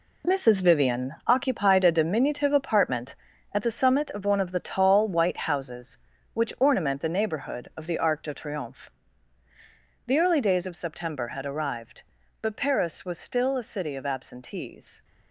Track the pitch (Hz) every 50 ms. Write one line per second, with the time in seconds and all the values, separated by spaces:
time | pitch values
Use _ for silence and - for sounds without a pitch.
0 | _ _ _ _ - 349 381 381 - 233 208 190 185 180 170 143 139 127 120 123
1 | 127 131 151 - _ - 247 254 - 262 233 - 208 196 190 190 190 175 165 165
2 | 156 165 185 226 262 294 285 - 294 277 285 277 - - 220 208 185 - - 120
3 | 247 - - _ - _ _ _ _ _ - 208 208 233 214 - 269 254 262 285
4 | 302 - - 202 190 202 202 196 190 175 180 175 _ - - 196 190 190 196 208
5 | 220 208 175 165 165 175 - - - - 151 139 135 127 123 123 123 - - _
6 | _ _ _ _ _ _ _ 220 233 226 - _ 262 294 269 202 160 143 139 139
7 | - 160 165 190 220 202 170 139 123 - 123 123 120 - _ - 156 160 170 -
8 | - 160 156 - - 156 139 - - 147 147 151 127 120 143 - - - _ _
9 | _ _ _ _ _ _ _ _ _ _ _ - - - _ _ _ _ _ _
10 | _ - 262 302 339 370 349 294 214 208 185 180 175 185 170 - - 165 - -
11 | 180 165 156 131 120 117 117 139 135 139 139 156 151 143 123 120 117 - - -
12 | - _ _ _ _ _ _ _ - 220 214 - - 277 277 220 175 165 - -
13 | - 185 175 - - - - 247 247 269 269 262 226 - - 208 175 151 139 135
14 | 127 139 135 131 - - 123 123 123 - - 185 139 - - - - - - -
15 | _ _ _ _ _ _